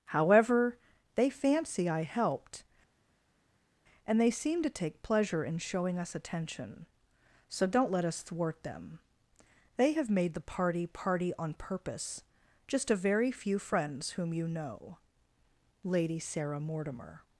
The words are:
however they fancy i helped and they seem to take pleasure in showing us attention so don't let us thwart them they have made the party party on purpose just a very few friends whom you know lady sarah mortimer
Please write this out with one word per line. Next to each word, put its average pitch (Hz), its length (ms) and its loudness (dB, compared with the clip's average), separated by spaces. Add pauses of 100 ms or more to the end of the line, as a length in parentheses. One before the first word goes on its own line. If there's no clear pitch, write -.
however 226 720 6 (380)
they 254 140 4
fancy 277 600 0
i 160 140 0
helped 165 600 -4 (1400)
and 220 120 4
they 233 120 6
seem 320 320 0
to 302 60 0
take - 340 -6
pleasure 202 420 2
in 165 140 -4
showing 180 400 -2
us 175 160 -8
attention 160 720 -8 (640)
so - 180 0
don't 247 240 4
let 180 140 2
us 165 180 -2
thwart 165 400 -4
them - 360 -10 (800)
they 277 160 4
have 294 180 -2
made 180 240 2
the 165 80 -10
party 170 460 -2
party 180 500 -2
on 160 160 -4
purpose - 720 -8 (440)
just 262 240 0
a 220 40 6
very 202 360 2
few 202 280 -2
friends 147 520 -4
whom 170 220 -4
you 165 140 -2
know 160 500 -8 (840)
lady 165 360 0
sarah 147 420 -4
mortimer 156 640 -8 (160)